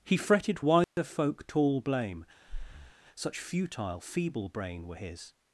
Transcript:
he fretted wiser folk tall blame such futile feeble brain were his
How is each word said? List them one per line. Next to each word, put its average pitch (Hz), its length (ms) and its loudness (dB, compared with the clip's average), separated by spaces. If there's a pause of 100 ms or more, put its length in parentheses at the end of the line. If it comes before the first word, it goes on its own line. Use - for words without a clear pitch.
he 185 140 2
fretted 196 460 2
wiser 165 420 4
folk - 440 -2
tall 143 340 4
blame 107 440 -2 (920)
such - 240 -6
futile 110 640 -4
feeble 143 480 -2
brain 87 380 -6
were 87 80 -10
his 85 400 -12 (200)